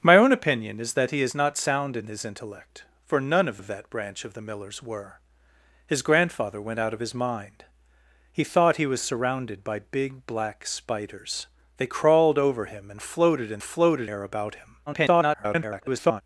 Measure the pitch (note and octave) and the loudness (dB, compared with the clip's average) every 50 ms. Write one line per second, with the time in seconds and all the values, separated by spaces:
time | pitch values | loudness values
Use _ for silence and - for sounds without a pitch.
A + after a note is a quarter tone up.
0 | - E3+ F3 G3 A#3 C#4 C4 - - D#3 C3+ A#2 G#2+ G#2 G#2 G#2+ A#2 A#2 - C#3 | 10 10 10 10 10 6 4 2 2 -2 -2 0 -4 -8 -8 -8 -8 -2 0 0
1 | B2+ B2 D3+ C#3+ C3+ B2 - C#3+ D3 D3 C#3+ - - D3 C#3 C#3 C#3+ C#3 B2 A#2 | 0 0 0 -2 -2 -2 0 0 -2 0 -2 -2 -2 -2 -2 -2 -2 -4 -6 -8
2 | G#2+ A2 G#2+ G#2 - A2 G#2 - A#2+ G#2+ G2 F#2 - _ _ - - _ _ _ | -8 -8 -12 -10 -10 -10 -10 -12 -14 -14 -14 -16 -20 _ _ -20 -20 _ _ _
3 | _ _ D3+ C#3+ C3 C#3 D#3+ F#3 F#3+ C#3 G#2 G2+ G2 G#2 G#2 G2 - _ - A#2 | _ _ -2 -2 0 2 2 2 2 0 -4 -10 -10 -10 -10 -10 -10 _ -10 -8
4 | G2+ G2+ G2 - - A2+ G2 A#2 G#2+ G#2+ G#2+ G2+ G2+ G2+ G#2 - C3+ A#2 A2 G#2 | -8 -8 -10 -12 -14 -12 -14 -12 -12 -10 -10 -10 -12 -14 -14 -14 -12 -10 -10 -10
5 | G2+ F#2+ - _ _ _ _ _ _ _ _ _ _ _ _ _ _ _ D#3 C3 | -10 -14 -20 _ _ _ _ _ _ _ _ _ _ _ _ _ _ _ -4 -2
6 | - - D3+ E3 F3 E3+ - - A2+ G2+ G2 G#2 G#2 A2 A2+ A2+ A2+ A2 A2 G#2 | 2 4 4 4 4 2 -2 -4 -6 -4 -6 -8 -8 -6 -4 -2 -2 -2 -2 -4
7 | A#2+ A2 A2+ B2 B2 B2 A#2+ G#2+ G2+ G2+ _ _ - _ _ _ _ _ _ _ | -8 -8 -4 -4 -4 -4 -4 -6 -10 -14 _ _ -20 _ _ _ _ _ _ _
8 | _ _ _ _ _ _ _ - D3 - - F#3 E3+ E3+ D#3 - D#3 C#3 C3 A#2 | _ _ _ _ _ _ _ -4 -4 2 4 4 6 6 4 2 0 -2 0 -2
9 | - - C3+ A#2 B2+ B2 C3 C3 B2+ A2 G#2 G2 _ A2 G#2+ G#2 G#2 _ - C3+ | -2 -4 -4 -2 -2 -2 -2 -4 -8 -10 -12 -10 _ -8 -8 -8 -8 _ -4 -4
10 | C3+ C3+ C3+ C3 _ - A#2 A2 G#2+ G#2+ G#2 _ - - - - _ - A#2 G#2 | -4 -4 -8 -14 _ -8 -4 -4 -4 -4 -8 _ -10 -10 -10 -10 _ -6 -4 -4
11 | G#2 G2 - G2 - - - - - _ _ _ _ _ _ _ C3 B2 - - | -4 -10 -12 -16 -12 -10 -10 -10 -10 _ _ _ _ _ _ _ -6 -6 -4 4
12 | - D#3 D#3+ D#3+ D#3+ D#3 D3 C#3+ C#3 C#3+ B2+ A#2 G2+ - G#2 G#2 G2 G2+ G2+ G2+ | 6 6 8 8 6 6 4 4 2 2 0 0 -6 -8 -10 -16 -16 -16 -16 -14
13 | - - - E3 E3+ E3+ D#3+ C3 A#2 G#2+ A2 G#2 - - - E3 E3+ E3+ D#3+ C3 | -14 -10 0 4 4 4 4 2 -2 -8 -8 -10 -10 -10 0 2 4 4 4 2
14 | A#2 G#2+ G#2+ G2+ G2+ F#2+ - G#2+ G#2 G#2 - - - - - _ _ D3 D3 - | -4 -6 -6 -8 -8 -6 -6 -6 -6 -6 -8 -12 -20 -20 -20 _ _ -10 -2 2
15 | D#3 D3+ F3 E3+ D#3+ D3 D3+ - - G#2 G2+ - - G#2+ G2+ G2 _ C3+ B2+ A#2 | 4 6 6 6 4 2 0 0 -2 -2 -2 -2 -2 -4 -10 -8 _ -6 -6 2
16 | - E3+ B2 G2+ _ | 2 0 0 2 _